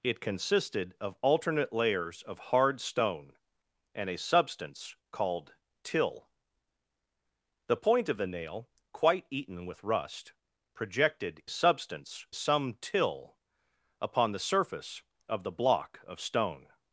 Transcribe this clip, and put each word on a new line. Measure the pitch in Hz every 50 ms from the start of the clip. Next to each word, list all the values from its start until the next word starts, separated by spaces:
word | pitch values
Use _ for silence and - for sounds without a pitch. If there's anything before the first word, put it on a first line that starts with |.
| -
It | 123 113 -
consisted | - 110 98 92 - - 202 196 - - - 107 90 90 - _
of | 107 98 92 _
alternate | - 135 151 165 - 175 156 151 135 -
layers | 113 113 117 113 101 90 85 85 85 - -
of | - 95 -
hard | - - - 127 131 135 139 120
stone | - - - 127 113 104 90 76 71 69 - _ _ _ _ _ _ _ _ _ _ _ _
and | 107 101 95
a | 90
substance | 85 - - 170 170 156 - - - 82 73 69 - - - - _ _ _
called | - - 104 92 87 85 76 - - _ _ _ _ _ _
"till." | - - 160 131 87 62 57 _ _ _ _ _ _ _ _ _ _ _ _ _ _ _ _ _ _ _ _ _ _ _ _ _ _ _ _ _
The | - 117
point | - - 208 233 247 214 170
of | 127
the | 101 101
nail, | 92 90 85 82 78 85 110 120 _ _ _ _ _ -
quite | - - 160 180 190 - _
eaten | 139 143 139 - 92 87 90
with | 90 85 - -
rust, | 104 110 95 71 - - - - - _ _ _ _ _ _ _ _ _
projected | - 113 101 90 120 147 151 - _ 104 87 78 - _
substance | - - - - 175 165 - - - 82 76 69 - - - - _
some | - - - - 147 147 139 127 110 _
"till," | - - - 196 156 95 71 67 65 - _ _ _ _ _ _ _ _ _ _ _ _ _ _
upon | - 110 - 123 117 107
the | 101 95
surface | - - 196 196 180 - 90 76 - - - - _ _ _ _ _ -
of | 110 101
the | 90 101
block | 85 - 120 131 117 76 - - - - -
of | - 92 -
stone. | - - - 120 110 92 78 65 64 _ _ _ _ _